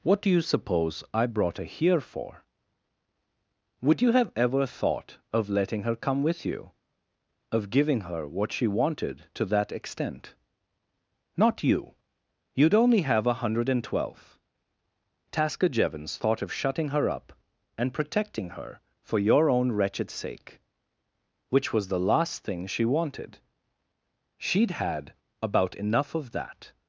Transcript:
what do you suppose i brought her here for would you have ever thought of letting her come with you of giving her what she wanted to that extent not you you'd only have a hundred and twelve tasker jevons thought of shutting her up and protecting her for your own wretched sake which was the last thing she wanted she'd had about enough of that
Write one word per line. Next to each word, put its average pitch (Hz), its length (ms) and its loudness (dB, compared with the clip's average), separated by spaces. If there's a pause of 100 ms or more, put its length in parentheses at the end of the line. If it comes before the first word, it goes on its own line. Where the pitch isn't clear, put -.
what 196 180 2
do - 80 2
you 180 120 4
suppose 87 640 0 (100)
i 113 140 2
brought 104 320 0
her 92 60 -6
here 170 360 0
for - 440 -10 (1400)
would 147 200 4
you 240 100 4
have 240 240 2
ever 123 300 2
thought - 520 -4 (140)
of 107 180 0
letting 101 340 0
her 117 120 0
come 139 260 -2
with 165 240 -2
you 85 260 -6 (800)
of 104 180 -2
giving 135 320 2
her 85 240 -6
what 92 260 -4
she 120 160 0
wanted 101 560 -2 (100)
to 120 120 -2
that 104 260 0
extent - 640 -8 (1000)
not 220 280 2
you 104 300 0 (600)
you'd 156 200 4
only 233 280 4
have 117 240 2
a 120 140 0
hundred 117 280 0
and 127 160 0
twelve - 540 -6 (960)
tasker 156 360 0
jevons 80 500 -2
thought 110 240 0
of 92 100 -6
shutting 143 380 -2
her 139 180 0
up 69 240 -6 (460)
and 127 160 -2
protecting 147 560 -4
her 57 300 -12 (220)
for - 160 -2
your 127 320 4
own 123 220 2
wretched 101 380 -2
sake - 500 -12 (880)
which 127 240 2
was 104 140 0
the 95 120 0
last 120 440 0
thing 90 220 -6
she 113 200 -2
wanted 135 540 -4 (1000)
she'd 202 320 0
had 82 420 -4 (300)
about 101 320 2
enough 110 400 0
of 143 180 -6
that - 400 -8 (160)